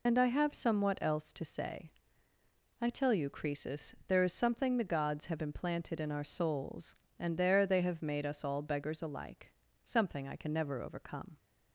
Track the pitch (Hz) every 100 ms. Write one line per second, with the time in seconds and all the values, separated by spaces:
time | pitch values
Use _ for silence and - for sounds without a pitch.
0 | 240 240 254 262 294 - 240 208 202 -
1 | 156 151 - - 160 - - - 156 _
2 | _ _ _ _ _ _ _ _ 240 -
3 | 269 202 143 - 151 143 - 143 - -
4 | - 185 180 - 240 240 262 247 196 160
5 | 151 151 - 156 151 - 175 170 - 165
6 | 151 147 147 - 165 147 - - - -
7 | _ _ 175 165 180 196 190 185 180 165
8 | 156 147 143 147 139 139 151 147 143 160
9 | 156 139 73 - - _ _ _ - 240
10 | 196 143 135 139 151 156 147 131 82 -
11 | - - - 156 _ _ _